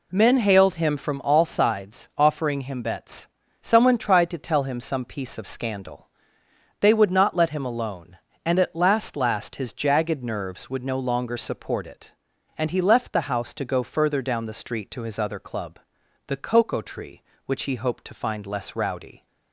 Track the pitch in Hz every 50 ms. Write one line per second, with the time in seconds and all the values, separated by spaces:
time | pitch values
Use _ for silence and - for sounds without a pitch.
0 | _ _ 175 190 220 240 262 262 208 202 190 190 190 190 - 160 165 156 147 143
1 | - - 139 139 - 127 147 156 170 - - - 139 117 107 98 98 101 113 -
2 | - _ _ - 147 151 147 - 165 147 143 139 131 131 135 127 110 117 104 90
3 | _ - - - - _ _ _ _ _ _ _ _ - 240 233 240 254 247 226
4 | - - 190 175 175 170 - 151 - - 165 147 135 135 123 120 - - 139 131
5 | 123 - - 143 135 - - - 101 - - - - 117 107 98 92 - 76 -
6 | _ _ _ _ _ _ _ _ _ _ _ _ _ _ _ _ - 208 226 214
7 | 214 180 185 185 196 - - 180 170 160 151 147 135 123 120 117 113 110 98 90
8 | 82 - 90 _ _ _ _ _ _ 165 175 185 180 - - 165 175 190 208 220
9 | - - - 151 131 120 110 104 - - - - 131 120 - - - 143 139 156
10 | 165 156 160 135 123 120 110 104 98 92 92 - - - 135 131 123 135 131 131
11 | 127 127 123 123 123 113 120 113 - - 123 _ - - 127 104 90 82 - _
12 | - - _ _ _ _ _ _ _ _ _ - 156 151 156 185 175 190 220 247
13 | - - - 175 147 - 135 120 120 - - - 135 123 135 127 120 - - 156
14 | 151 151 147 139 123 131 120 117 113 110 107 - - - 120 113 98 _ - 127
15 | 113 113 107 - 107 104 107 95 _ - - 104 90 82 85 - _ _ _ _
16 | _ _ _ _ _ - 139 - - - - 233 226 - - 113 104 - - 110
17 | 85 71 - - _ _ _ _ _ - 135 - - 143 131 110 120 127 120 _
18 | _ - 117 - - 113 110 107 98 98 101 101 98 - - 113 107 98 90 90
19 | 85 69 - - _ _ _ _ _ _